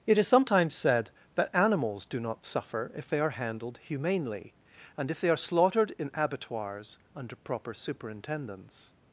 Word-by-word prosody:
It 215 -1 +7
is 210 - +6
sometimes 200 - +6
said 115 -4 +2 0.2
that - - +1
animals 115 - +3
do 130 - -5
not 115 -1 -6
suffer - - -4
if - - -10
they 150 - 0
are 155 +1 +2
handled 120 -2 -6
humanely, 150 - -3 0.4
and 140 +1 -3
if 160 - -4
they 175 - +3
are 165 - +5
slaughtered 185 +7 +3
in 150 -4 -4
abattoirs 110 -9 -4 0.2
under - - -10
proper - - -7
superintendence. 110 -2 -8
145 Hz, 160 wpm, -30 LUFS, 110-175 Hz, 0.4 s, It